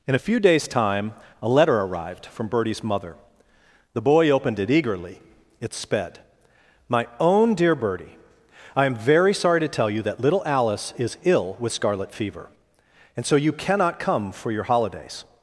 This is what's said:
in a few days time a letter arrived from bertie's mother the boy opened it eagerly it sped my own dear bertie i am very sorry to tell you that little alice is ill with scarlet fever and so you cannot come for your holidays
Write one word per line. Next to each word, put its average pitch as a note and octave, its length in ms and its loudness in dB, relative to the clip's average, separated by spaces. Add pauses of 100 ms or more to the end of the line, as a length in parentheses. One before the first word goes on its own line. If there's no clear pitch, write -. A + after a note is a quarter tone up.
in C3 80 2
a B2 40 0
few A#3 200 -2
days F3 280 4
time G#2+ 460 0 (280)
a A2+ 60 -4
letter C3+ 320 4
arrived F2+ 460 -6
from - 220 -10
bertie's A2+ 360 -4
mother F#2+ 320 -6 (800)
the A#2+ 80 -4
boy D3+ 280 4
opened C3 280 0
it G2+ 140 -2
eagerly G#2+ 480 -2 (400)
it A#2 140 -10
sped F#2+ 460 -6 (680)
my A#2 180 0 (120)
own G#3 340 4
dear E3+ 220 2
bertie F#2+ 420 -6 (580)
i C3+ 100 4
am C3 100 -2
very D#3 380 4
sorry F3 260 2
to D#3 80 0
tell A#2+ 220 -2
you G#2+ 120 -2
that G2+ 180 -4
little D3+ 260 2
alice B2 520 -2
is A#2 260 -4
ill G#2 360 0
with A#2 140 -4
scarlet G2+ 440 -4
fever F#2+ 340 -6 (680)
and B2 100 -6
so - 80 2
you D3 160 2
cannot F3 480 -2
come A2 320 -2
for A#2 220 -8
your G#2 120 -4
holidays F#2+ 600 -2 (180)